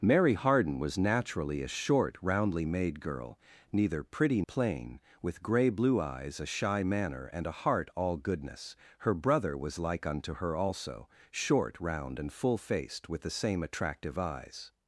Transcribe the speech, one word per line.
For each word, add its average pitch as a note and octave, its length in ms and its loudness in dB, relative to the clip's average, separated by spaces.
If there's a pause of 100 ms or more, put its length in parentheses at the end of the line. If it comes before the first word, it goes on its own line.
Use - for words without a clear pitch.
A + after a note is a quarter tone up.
Mary F3 300 6
Harden G2 460 4
was C#2+ 180 -2
naturally F#2 640 0
a C2 60 -4
short, A2 560 2
roundly F#2 420 2
made E2+ 340 0
girl, B1 380 -6 (340)
neither F2 320 2
pretty C3+ 380 2
plain, C#2+ 580 -2 (240)
with F2 180 -4
grey A#2+ 280 4
blue A2+ 320 2
eyes, C#2 400 -6
a D2+ 60 -4
shy G2+ 360 0
manner, F#2 480 -2
and E2 160 -4
a - 180 -8
heart A2+ 300 2
all F2 220 0
goodness. C#2 580 -6 (240)
Her G#2+ 160 0
brother F#2 420 0
was D2+ 220 -6
like E2+ 260 -2
unto D2+ 300 -2
her E2 220 -4
also E2 500 -4 (240)
short, - 480 0
round, D2 400 -4
and D2 140 -4
full B2 240 2
faced, - 520 -4
with E2 120 -4
the E2+ 100 -6
same F#2+ 320 0
attractive D#2 560 -4
eyes. D2+ 540 -6 (160)